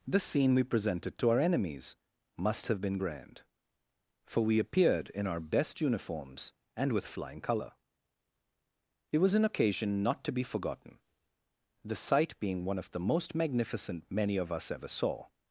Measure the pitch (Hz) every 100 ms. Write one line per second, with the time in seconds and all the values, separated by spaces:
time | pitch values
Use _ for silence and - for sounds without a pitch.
0 | - 190 - 143 135 131 127 117 104 90
1 | 90 - 120 117 165 160 92 69 - -
2 | _ _ _ - 98 107 - 101 98 95
3 | 92 71 64 - _ _ _ _ _ _
4 | _ _ _ - 110 110 104 185 170 87
5 | - 101 101 85 80 113 156 - 151 107
6 | - 80 67 65 - _ _ - 135 110
7 | - - 69 76 - 113 60 _ _ _
8 | _ _ _ _ _ _ _ _ _ _
9 | _ 156 185 208 214 - 110 98 104 101
10 | 104 139 - 127 127 104 87 67 - -
11 | _ _ _ _ _ _ _ _ 107 107
12 | - 139 165 - 104 92 90 98 - 87
13 | 92 160 - 165 160 120 113 107 - 85
14 | _ 101 104 98 85 82 - - 69 -
15 | 110 60 - _ _